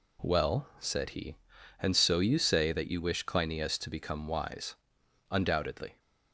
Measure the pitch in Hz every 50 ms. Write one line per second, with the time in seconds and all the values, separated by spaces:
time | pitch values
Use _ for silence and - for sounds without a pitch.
0 | _ _ _ - - - 87 87 76 76 87 139 143 - - - - - - 71
1 | - - - - - 67 76 - _ _ - - - - - - - 95 90 -
2 | - - 87 85 92 107 139 165 - - - 82 78 80 82 - 78 - 85 87
3 | 82 87 85 - - - - 90 82 80 80 78 78 78 - - - 71 73 78
4 | - - 76 76 78 76 80 78 73 - - - - - - _ _ _ _ _
5 | _ _ _ _ _ _ 98 95 92 85 82 76 73 73 - - - - - _
6 | _ _ _ _ _ _